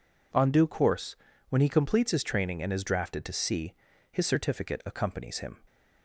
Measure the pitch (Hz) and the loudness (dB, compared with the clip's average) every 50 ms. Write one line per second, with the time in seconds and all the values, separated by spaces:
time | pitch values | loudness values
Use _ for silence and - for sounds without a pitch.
0 | _ _ _ _ _ _ - 131 135 135 135 156 160 156 - - 151 107 90 - | _ _ _ _ _ _ 2 2 2 6 6 4 4 4 2 4 4 4 4 2
1 | - - - _ _ _ _ _ _ _ 127 131 143 143 - 156 143 - - 226 | -4 -12 -14 _ _ _ _ _ _ _ 2 2 2 4 4 2 2 4 2 2
2 | 240 - - 143 - - - 104 95 92 90 82 78 98 98 95 95 - 95 90 | 2 2 0 -2 -2 -2 0 0 0 0 -2 -4 -2 -2 -2 -2 0 0 0 -2
3 | 87 - - 80 - - - - - - 107 82 78 87 _ _ _ _ _ _ | -2 -4 -6 -8 -8 -6 -8 -6 -4 -2 -2 -4 -4 -8 _ _ _ _ _ _
4 | _ _ _ - 175 - 180 151 - - 131 - - - 78 - - - - - | _ _ _ -4 -2 0 -2 -2 0 -4 -4 -4 -4 -6 -6 -6 -6 -12 -4 -4
5 | 107 98 - - 62 57 - - - 62 - - - _ _ _ _ _ _ _ | -4 -4 -4 -8 -12 -10 -10 -10 -10 -10 -12 -14 -20 _ _ _ _ _ _ _